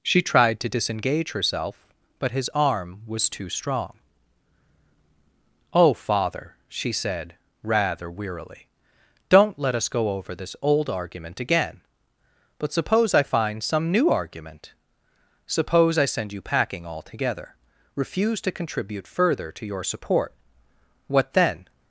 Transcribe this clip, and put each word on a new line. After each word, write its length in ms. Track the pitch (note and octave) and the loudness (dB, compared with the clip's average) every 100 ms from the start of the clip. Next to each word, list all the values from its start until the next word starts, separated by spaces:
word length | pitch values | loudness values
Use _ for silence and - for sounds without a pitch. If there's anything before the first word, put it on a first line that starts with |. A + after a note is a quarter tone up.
She 180 | - F3+ | 2 0
tried 380 | - C3+ A#2+ A2+ | 4 4 4 2
to 100 | A#2 | -4
disengage 640 | A#2+ - A2 B2+ D#3 D#3+ | -2 -4 -4 -2 -2 -2
herself, 540 | G2+ - E2+ E2 - _ _ _ _ | -4 -2 -2 -6 -8 _ _ _ _
but 120 | C3 | -4
his 180 | C3 B2+ | -4 -4
arm 460 | D3 D3 G#2+ F2 F#2+ | 0 0 0 -6 -12
was 240 | A2 A2+ - | -8 -6 -6
too 200 | - F#2 | -6 -6
strong. 500 | - C#3+ C3 F2+ - _ _ _ _ _ _ _ _ _ _ _ _ _ _ _ _ _ | -6 -4 -4 -6 -12 _ _ _ _ _ _ _ _ _ _ _ _ _ _ _ _ _
"Oh, 200 | E3+ E3 | 6 6
father," 640 | A#2 - G#2 F2+ E2 F2 _ _ | 6 0 0 0 -4 -14 _ _
she 240 | - B2 | -6 -4
said, 440 | G#2+ G#2+ F2 D#2+ - _ _ | -4 -4 -4 -8 -16 _ _
rather 460 | G#2+ A2 G2 E2 F2 | 0 2 2 -2 -8
wearily, 580 | F2 G2+ E2+ D2+ - - _ _ _ _ _ _ | -8 -8 -8 -10 -16 -20 _ _ _ _ _ _
"don't 300 | F#3+ G#3+ E3 | 6 6 0
let 160 | C#3 | -2
us 140 | A#2+ - | 0 -2
go 200 | A#2+ A2 | 0 0
over 240 | G2 F#2 | -2 -6
this 220 | F#2 F#2+ - | -10 -12 -4
old 300 | C#3+ D3 D3 | 2 2 2
argument 500 | F#2+ F2 F2 E2 F#2 | -4 -6 -8 -10 -10
again." 420 | B2 E3 F#2+ E2 _ _ _ _ _ _ _ _ | 0 0 0 -8 _ _ _ _ _ _ _ _
"But 160 | D3+ | -2
suppose 400 | - - A3+ A3 | -2 2 2 4
I 100 | D#3 | 2
find 400 | C3+ A#2+ G#2+ G#2+ | 2 0 0 -4
some 280 | - D#3 E3 | -2 -2 2
new 180 | F#3+ D#4 | 2 4
argument? 640 | G#2 E2+ E2+ D#2+ D#2 - _ _ _ _ _ _ _ | 2 -2 -10 -14 -16 -20 _ _ _ _ _ _ _
Suppose 540 | - - D#3 E3+ E3 D#3+ | -6 -4 2 4 4 2
I 60 | |
send 280 | C#3 - G#2 | 0 -2 -6
you 80 | G2 | -8
packing 440 | - C#3 A2+ F2+ | -2 -2 -2 -4
altogether, 680 | E2+ D#2+ - A2 C3 A2 - _ _ _ _ | -8 -10 -10 -6 -4 -4 -12 _ _ _ _
refuse 460 | - C3+ F#3 G#3+ A3 | -6 -4 0 0 0
to 100 | - | -4
contribute 560 | - E3 - G2+ G2+ - | -4 -6 -4 -4 -8 -8
further 440 | - F3+ C3+ E2 | 0 2 2 -4
to 140 | - G#2+ | -8 -6
your 160 | G2 | -4
support. 500 | F#2 - - F3 E2+ _ _ _ _ _ _ _ | -4 -8 0 0 0 _ _ _ _ _ _ _
What 280 | - C3+ C3 | 0 2 4
then?" 340 | F#3 E3 E2 F#2 _ _ | 2 2 -2 -16 _ _